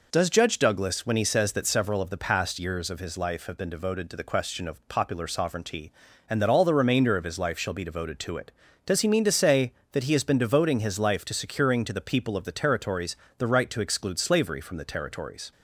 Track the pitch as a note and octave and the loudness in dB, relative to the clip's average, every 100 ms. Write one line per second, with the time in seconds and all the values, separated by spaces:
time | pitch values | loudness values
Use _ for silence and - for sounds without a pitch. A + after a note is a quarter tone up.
0 | _ D#3+ F3+ G#3+ A#3 - A#2+ G2 F#2+ - | _ 2 4 4 4 4 2 4 -2 -2
1 | - A2+ G2+ A#2 G#2+ G2+ - A#2 G2+ G2+ | 0 0 2 2 2 0 0 0 0 -2
2 | F#2 G2 - G2+ F2+ - F2+ F2+ E2+ E2+ | -2 -6 0 0 0 -4 -4 -4 -4 -6
3 | F2+ F#2 F2 E2+ - F2+ F2+ E2 F#2 F#2 | -8 -4 -4 -4 -8 -8 -8 -4 -4 -4
4 | F2 F2 - G2 - - E2+ D#2 _ - | -6 -10 -2 -2 -2 -8 -8 -10 _ -4
5 | G#2 F2 E2 - E2+ F2 - D#2+ D#2 _ | -2 -4 -6 -4 -4 -6 -8 -12 -12 _
6 | - - _ A2 G#2 C#3+ F3 D3+ B2 B2+ | -20 -20 _ 0 4 6 6 4 4 4
7 | B2 F#2+ E2+ F2+ F2 E2 - F2+ E2+ E2+ | 4 2 -2 -4 -4 -2 -6 -6 -6 -6
8 | E2 D2 - E2 - _ _ _ - G3 | -6 -8 -8 -8 -10 _ _ _ -2 0
9 | G#3+ G#3+ G#3 - E3+ C3+ B2 _ _ C#3 | 4 2 2 4 4 4 2 _ _ -4
10 | C3 D3+ - C3+ A#2+ C#3+ E3 B2+ G#2+ G2 | 2 2 4 2 4 4 4 2 0 0
11 | G#2+ F#2+ - - - - C#3 B2 G#2+ F#2+ | 0 0 -4 -8 -6 0 2 2 0 -4
12 | - C3 A#2 G2 F2+ - D3 A#2+ - F#2 | 0 -2 0 -4 -6 -2 0 0 -2 -4
13 | F2 - _ _ A#2 B2+ - A#2+ G2+ - | -4 -10 _ _ 2 2 2 -4 -4 -4
14 | G2+ E2+ - F3 F#2 C#2 - E2+ C#2+ D#2+ | -4 -4 0 0 0 -6 -8 -10 -8 -8
15 | D2+ - D2+ - - _ | -8 -8 -10 -12 -18 _